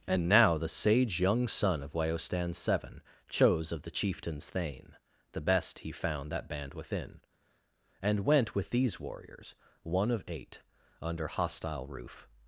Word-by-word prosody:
And 90 -2 +1
now 105 -4 +8
the 80 - -3
sage 105 -1 +3
young 110 +7 +3
son 90 -10 +1
of 70 - -11
Weohstan 85 +2 0
seven 85 - -1 0.3
chose 80 0 +3
of 80 -3 -5
the - - -9
chieftain's 85 -6 -2
thane, 80 -8 -6 0.4
the - - -5
best 95 +4 +2
he - - -8
found 75 -2 -4
that 85 - -5
band 70 -3 -6
within, - - -7 0.8
and 105 +1 +1
went 130 0 +3
with 100 -4 -2
these 120 -4 +1
warriors, - - -11 0.3
one 95 +7 0
of 115 -5 -1
eight, - - -10 0.4
under 85 -1 -4
hostile - - -3
roof. - - -13
85 Hz, 155 wpm, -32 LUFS, 80-105 Hz, 0.8 s, now